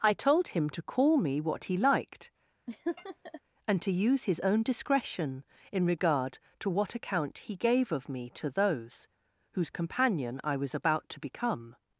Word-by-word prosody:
I 210 -1 +6
told 305 - +4
him 160 -4 0
to 170 - -6
call 280 - +4
me 145 - +1
what 155 +1 -3
he 185 - -1
liked, 270 +8 +2 1.4
and 195 -5 +2
to 195 - 0
use 225 +9 +3
his 180 -4 +1
own 205 +4 +3
discretion 220 - -1 0.3
in 185 -3 +1
regard 155 -7 +1 0.2
to 200 - -2
what 205 +5 0
account 175 -10 -3
he 210 - -5
gave 240 +1 +2
of 140 -1 -3
me 125 -2 -6
to 150 +2 -5
those, 145 - -1 0.5
whose 175 -3 -1
companion 170 - 0
I 150 -2 0
was 135 -1 -4
about 155 -1 +1
to - - -5
become. 135 - -4
180 Hz, 165 wpm, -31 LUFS, 145-225 Hz, 1.4 s, I